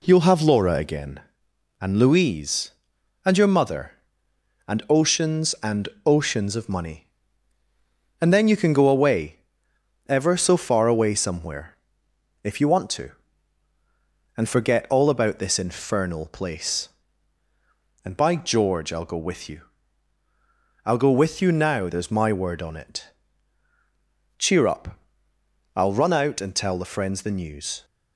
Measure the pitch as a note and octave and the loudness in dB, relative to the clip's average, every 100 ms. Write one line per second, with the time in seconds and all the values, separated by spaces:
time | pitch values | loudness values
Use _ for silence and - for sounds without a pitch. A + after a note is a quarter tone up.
0 | - F3+ E3+ F3+ D#3 B2 F#2 D2+ D2+ D2+ | 6 6 6 4 6 6 4 2 -2 -8
1 | C#2+ C#2 _ _ _ _ _ _ F#2+ G2+ | -8 -14 _ _ _ _ _ _ -2 2
2 | B2+ E3+ D#3+ D#2+ C#2+ - - _ _ _ | 4 4 2 -4 -6 -8 -8 _ _ _
3 | _ _ F#3+ F#3+ G3+ F#3 C3 D2 - _ | _ _ 0 2 4 2 0 -6 -10 _
4 | _ _ _ _ _ _ - A2 - D3+ | _ _ _ _ _ _ -8 -8 0 2
5 | D#3 - D#3+ D#3 D#3 - - G#2 F#3+ - | 2 0 -2 -2 -4 -6 -4 -4 -6 -4
6 | D3+ D3 C#3+ A#2 G2+ A2 - F#2 E2 D2+ | 2 2 2 -4 -4 -6 -6 -6 -6 -12
7 | _ _ _ _ _ _ _ _ _ _ | _ _ _ _ _ _ _ _ _ _
8 | _ _ E3 G3 A3 G#3 E3+ C#3 C#3 C3+ | _ _ 2 4 4 2 2 4 4 4
9 | D3 G2+ D#2 _ _ _ _ _ _ _ | 2 0 -4 _ _ _ _ _ _ _
10 | - C3+ D3+ F3 - F3+ - A#2 A2+ A#2 | -2 0 2 0 2 0 2 2 4 2
11 | G#2+ G2+ - F2 D#2+ C#2+ C#2 _ _ _ | 2 0 -4 -6 -10 -12 -16 _ _ _
12 | _ _ _ _ G#2 - D3 F3+ F3+ - | _ _ _ _ -10 -2 0 0 -2 -10
13 | - _ _ _ _ _ _ _ _ _ | -12 _ _ _ _ _ _ _ _ _
14 | _ _ _ - A2+ B2+ A2+ A#2 - C3+ | _ _ _ -6 -2 0 2 0 0 2
15 | D3 B2 A2 - G2 - F2+ - - G#2 | 2 2 -2 -2 -6 -4 -6 -10 -6 -4
16 | F#2 E2 D#2 - F#2 D#2 - - - _ | -4 -6 -12 -10 -10 -8 -8 -8 -10 _
17 | _ _ _ _ _ _ _ _ _ _ | _ _ _ _ _ _ _ _ _ _
18 | F#2+ F2+ D3+ E3+ - A#2 G2 F2 D#2 E2 | -16 -2 0 0 -2 0 0 -2 -6 -10
19 | E2+ E2+ E2 - - D#2 _ _ _ _ | -8 -8 -8 -10 -14 -18 _ _ _ _
20 | _ _ _ _ _ _ _ _ - A#2 | _ _ _ _ _ _ _ _ -2 2
21 | C#3 B2+ D#3+ - F#3 D#3+ D#3 C3+ F2+ F2 | 4 4 2 2 0 2 0 -2 -4 -4
22 | F2 G#2+ A2 F#2+ F#2 E2+ E2 D#2+ C2+ - | -2 0 0 0 -4 -6 -10 -12 -14 -16
23 | - _ _ _ _ _ _ _ _ _ | -18 _ _ _ _ _ _ _ _ _
24 | _ _ _ _ - F3+ G#2+ - - - | _ _ _ _ 0 2 2 -2 -10 -18
25 | _ _ _ _ _ _ _ F#2+ G2 G2+ | _ _ _ _ _ _ _ -2 0 2
26 | E3+ E3 C#3+ - G2 - G2+ F#2 F2+ - | 2 2 -2 -4 -8 -4 -4 -4 -6 -6
27 | G2 G2 G#2+ G2 E2 D2 - - _ _ | -4 -4 -6 -6 -8 -12 -12 -12 _ _
28 | _ | _